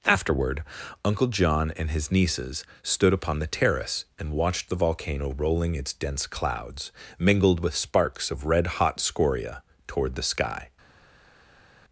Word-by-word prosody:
Afterward 65 +3 +3 0.4
Uncle 105 +5 +2
John 80 -8 +2
and 80 -1 -3
his 80 +1 -3
nieces 90 -9 +1 0.2
stood 95 -1 +4
upon 85 -4 -1
the 75 +1 -3
terrace - - 0
and 75 - -7
watched 85 +4 -1
the - - -2
volcano 80 -5 -2
rolling 80 +4 0
its 70 -2 -4
dense 70 -1 -3
clouds, 60 +3 -5 0.3
mingled 95 -1 +5
with 85 +1 -2
sparks - - +1
of 70 +2 -6
red 85 +1 +4 0.2
hot - - +2
scoria, - - 0 0.3
toward 65 -1 -2
the - - -5
sky. - - -2
80 Hz, 140 wpm, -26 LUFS, 70-90 Hz, 0.4 s, mingled